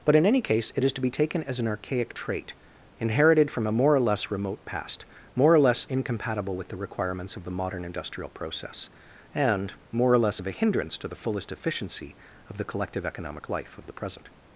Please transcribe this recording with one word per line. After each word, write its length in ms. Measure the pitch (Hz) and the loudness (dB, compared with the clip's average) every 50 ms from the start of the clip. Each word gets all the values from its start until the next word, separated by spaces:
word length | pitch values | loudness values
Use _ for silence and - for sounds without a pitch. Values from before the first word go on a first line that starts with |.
| - | 4
But 100 | - 147 | 6 6
in 100 | 156 160 | 6 6
any 160 | 202 254 269 | 6 4 4
case, 300 | - - 110 117 113 - - | 2 2 0 0 0 0 0
it 80 | - 127 | 0 0
is 100 | 135 - | 0 0
to 80 | - | 0
be 100 | 127 127 | -2 -2
taken 320 | - - 151 156 - - 208 | 2 0 0 0 0 -4 -4
as 160 | 139 127 123 | -4 -2 -2
an 80 | 117 | 0
archaic 460 | 113 107 - - - 135 123 117 - - | -2 -2 -4 -6 -4 -2 -2 -2 -4 -6
trait, 400 | - - - 101 80 - - - - - - - - - - - - | -10 -6 -4 -4 -4 -6 -10 -18 -20 -20 -20 -20 -20 -20 -20 -8 -4
inherited 520 | 120 113 110 139 147 160 160 156 147 139 | -2 0 4 6 6 6 8 6 4 4
from 160 | - 127 110 | 2 -2 0
a 40 | 110 | 2
more 240 | 110 117 131 147 151 | 2 4 4 6 6
or 40 | 135 | 4
less 320 | 123 113 104 101 - - | 4 2 2 0 0 -4
remote 340 | 104 98 101 95 104 - - | -2 -2 -2 -4 -4 -6 -8
past, 400 | - - 82 78 - - - - - - - - - - | -8 -8 -8 -6 -8 -10 -12 -12 -20 -20 -20 -20 -6 2
more 180 | 123 135 156 170 | 4 6 8 8
or 60 | 156 | 8
less 260 | 139 127 117 - - | 8 6 4 2 -2
incompatible 720 | - 131 131 135 - 117 107 - 113 110 107 98 98 92 | -2 -2 -2 -2 -2 -4 -4 -4 -4 -4 -4 -4 -4 -4
with 140 | 90 90 - | -6 -6 -8
the 80 | 107 | -8
requirements 580 | 92 101 - - - 98 90 92 92 90 92 - | -8 -8 -8 -4 -4 -2 -2 -2 -4 -6 -8 -8
of 80 | - 87 | -8 -8
the 80 | 92 | -6
modern 340 | 92 92 92 92 90 90 90 | -4 -4 -4 -4 -4 -6 -8
industrial 440 | 87 87 87 82 - - 95 82 69 | -6 -8 -8 -8 -8 -8 -8 -10 -10
process, 600 | - - 82 80 80 - - - - - - - - - - - - - - - - | -8 -8 -8 -6 -6 -6 -8 -8 -10 -10 -10 -10 -14 -20 -20 -20 -20 -20 -20 -8 -2
and 380 | 147 143 123 107 95 98 95 - - - - | 0 2 2 2 0 -2 -6 -10 -16 -14 -4
more 220 | - 117 123 127 123 | 0 2 4 6 6
or 60 | 120 | 6
less 220 | 113 104 101 - | 4 2 0 -2
of 80 | 92 | -6
a 40 | 95 | -6
hindrance 460 | 95 - 226 226 165 110 76 80 - - | -4 0 0 2 2 0 -2 -4 -8 -8
to 80 | - | -8
the 80 | - - | -10 -10
fullest 360 | - - 117 104 101 - - | -6 -6 -4 -4 -4 -6 -8
efficiency 640 | 95 - - 165 - - 107 90 - - - 71 - - - - - - - - | -12 -6 -4 -4 -4 -4 -6 -6 -6 -8 -8 -12 -16 -20 -20 -20 -20 -20 -16 -14
of 80 | 101 | -8
the 80 | 101 104 | -8 -6
collective 400 | - - 101 101 - - 101 87 | -6 -2 -4 -4 -2 -4 -4 -4
economic 440 | 82 - - 85 76 76 73 - - | -4 -6 -6 -8 -8 -10 -10 -6 -4
life 280 | 101 80 69 - - | -4 -4 -4 -8 -16
of 100 | - 82 | -16 -16
the 60 | - - | -16 -10
present. 360 | - - 95 - - - - - - _ - - | -8 -8 -8 -8 -10 -16 -20 -20 -20 _ -20 -20